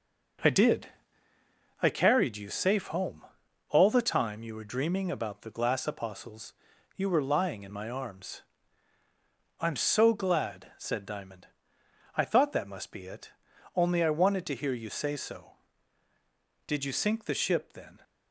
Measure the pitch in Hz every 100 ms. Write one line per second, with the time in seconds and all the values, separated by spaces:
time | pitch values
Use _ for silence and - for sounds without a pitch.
0 | _ _ _ - 156 131 233 135 - -
1 | _ _ _ _ _ _ _ _ 156 -
2 | 185 254 139 104 101 - 185 208 - 175
3 | 170 78 - _ _ _ _ 147 196 247
4 | - 156 113 107 113 110 107 123 156 185
5 | 190 123 110 101 113 113 120 127 - 147
6 | 113 101 113 110 - _ _ _ _ -
7 | 196 170 135 147 185 107 98 101 110 127
8 | 123 95 - - _ _ _ _ _ _
9 | _ _ _ _ _ _ 165 143 - -
10 | 226 220 190 170 113 95 - - - 110
11 | 98 104 95 92 - _ _ _ _ _
12 | - - 143 233 285 127 101 95 - 101
13 | 92 104 - _ _ _ - - 175 175
14 | 160 151 185 196 - 208 143 123 110 -
15 | 147 147 - 92 82 _ _ _ _ _
16 | _ _ _ _ _ _ - 147 135 -
17 | 208 220 - 147 - 175 - - 90 87
18 | _ _ _